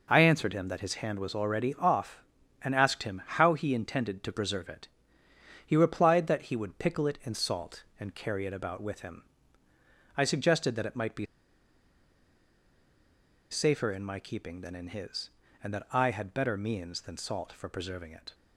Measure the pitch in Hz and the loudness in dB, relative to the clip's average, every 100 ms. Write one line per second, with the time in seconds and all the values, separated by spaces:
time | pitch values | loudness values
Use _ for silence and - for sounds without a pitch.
0 | - 131 165 151 104 101 92 92 95 - | 6 8 8 6 2 -2 -6 -6 -6 -6
1 | 110 101 95 107 104 107 123 143 180 120 | -4 -4 -4 -2 0 0 -2 2 2 2
2 | - - _ _ _ _ 131 135 135 - | -2 -16 _ _ _ _ -2 4 4 4
3 | 110 95 - - 165 160 151 123 104 139 | -6 -8 -8 6 6 6 0 0 0 -2
4 | 107 95 - 101 98 98 82 - - _ | -2 -4 -6 -2 -2 -2 -6 -14 -18 _
5 | _ _ _ _ - - - 156 165 - | _ _ _ _ -20 -20 0 4 4 6
6 | 170 170 165 151 - 120 101 - 175 160 | 6 6 4 -2 -2 -4 -4 -2 -2 0
7 | 147 143 - 107 - 95 82 - - _ | -2 -2 -8 -4 -2 -2 -4 -16 -20 _
8 | 101 - - 98 98 95 87 90 104 98 | -12 -6 -4 -2 -4 -6 -6 -6 -6 -8
9 | 92 85 _ _ _ _ _ _ _ _ | -10 -14 _ _ _ _ _ _ _ _
10 | _ - 139 147 165 160 143 113 104 123 | _ 0 2 4 4 4 2 -2 -4 -2
11 | 113 - 104 _ _ _ _ _ _ _ | -4 -4 -8 _ _ _ _ _ _ _
12 | _ _ _ _ _ _ _ _ _ _ | _ _ _ _ _ _ _ _ _ _
13 | _ _ _ _ _ - 156 143 117 95 | _ _ _ _ _ 0 2 2 -2 -2
14 | 98 98 - 110 - 87 87 90 87 104 | -6 -8 -8 -10 -8 -12 -12 -10 -10 -10
15 | 90 - - _ _ _ 104 101 - 127 | -10 -10 -12 _ _ _ -6 -6 -2 2
16 | 127 107 98 131 127 101 107 107 85 87 | 2 0 -4 -2 -2 -2 -2 -4 -6 -10
17 | - 85 - 101 - - 92 98 90 92 | -12 -12 -6 -6 -6 -10 -10 -8 -8 -8
18 | 82 80 - - _ | -10 -16 -18 -20 _